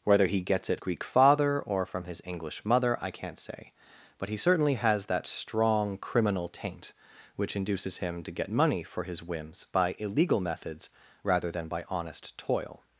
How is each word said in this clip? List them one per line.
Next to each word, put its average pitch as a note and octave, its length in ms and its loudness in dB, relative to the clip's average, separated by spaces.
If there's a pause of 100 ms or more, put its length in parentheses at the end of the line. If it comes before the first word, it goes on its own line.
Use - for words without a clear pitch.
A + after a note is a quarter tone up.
Whether G2+ 240 6
he F#2 140 2
gets F#2 280 -2
it F2+ 100 0
Greek F2 280 -6
father C#3+ 560 4
or F#2+ 260 -2
from F#2 180 -6
his F2 200 -8
English E2 400 -8
mother A#2+ 380 2
I F#2+ 80 -4
can't F2 300 -10
say, - 320 -12 (460)
but G2+ 120 -6
he G#2+ 60 -2
certainly D3+ 400 4
has G#2+ 300 2
that F2+ 200 0
strong G#2+ 720 0
criminal G2+ 500 0
taint, F2 440 -10 (440)
which G#2 200 -2
induces G2 420 -2
him E2+ 260 -4
to F2+ 80 -8
get F2 180 -4
money A2+ 340 2
for - 200 -6
his F2 180 -6
whims E2 500 -8
by F#2 260 2
illegal A2+ 420 0
methods D#2+ 500 -6 (340)
rather F2 280 2
than E2 160 -6
by E2+ 220 -4
honest E2+ 480 -6
toil. - 460 -4 (160)